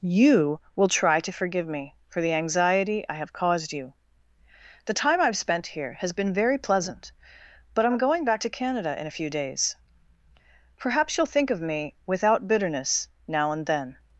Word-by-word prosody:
"You 180 - +5 0.2
will 195 0 +5
try 160 -4 +4
to 165 +4 -5
forgive 180 -2 -3
me 145 -2 -8
for 175 - -3
the 165 0 +1
anxiety 180 +6 +2
I - - -4
have 150 -1 -9
caused 175 -3 0
you. 135 -3 -9 0.9
The 220 - -1
time 315 +5 +3
I've 225 - +3
spent 170 -2 -1
here 145 -4 -8
has 185 - -3
been 195 +2 -2
very 235 +8 +2
pleasant, 195 -7 -2 0.6
but 225 0 +4
I'm 240 0 +2
going 300 +5 +2
back 220 -2 +1
to 235 - -2
Canada 240 - -3
in 155 - -7
a - - -12
few 155 0 -6
days. 145 -3 -1 1.0
Perhaps 305 +5 0
you'll 325 - +3
think 285 -1 +1
of 210 -9 -1
me 150 -3 -4
without 210 +4 +2
bitterness 180 -11 +1 0.2
now 150 -1 0
and 155 +1 -5
then." 140 -4 -2
180 Hz, 180 wpm, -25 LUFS, 155-225 Hz, 1.0 s, You